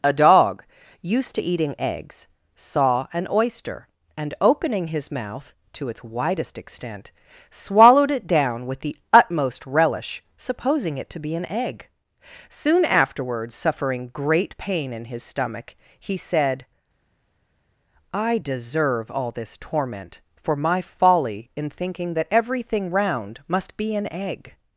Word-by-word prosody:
A 145 0 +4
Dog, 150 +1 +7 0.4
used 235 +9 -1
to - - -1
eating 160 -5 -1
eggs, - - -5 0.3
saw 130 -2 +1
an 170 +2 -3
Oyster, 230 +2 -1 0.3
and 150 -1 -6
opening 240 - +2
his 155 -2 -4
mouth 130 0 -8 0.2
to 140 -4 -7
its 115 - -9
widest 125 +11 -3
extent, - - -9 0.4
swallowed 240 +8 +8
it 275 -4 -2
down 130 -8 +1
with 130 +1 -6
the 150 - -6 0.2
utmost 170 - +6
relish, 155 +4 +1
supposing 255 - -1
it - - -7
to 170 - -6
be 155 +1 -5
an 170 +2 -4
egg. 235 +5 -5 0.6
Soon 330 +4 +3
afterwards 125 - +1
suffering 135 -4 -2
great 155 +6 0
pain 165 -9 -4
in 115 0 -9
his 120 0 -8
stomach, - - -4 0.2
he 195 - -5
said: 140 -8 0 1.5
"I 230 +3 0
deserve 130 - -2
all 130 -3 -3
this 115 -2 -7
torment, 120 - -6 0.2
for 155 - -2
my 165 +5 0
folly 145 - +2
in 150 0 -5
thinking 180 +1 -6
that 160 -1 -2
everything 225 -4 0
round 140 - -1
must 185 +3 -3
be 215 0 -3
an 205 -3 -4
egg." 185 0 -8
155 Hz, 140 wpm, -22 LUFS, 130-195 Hz, 1.5 s, swallowed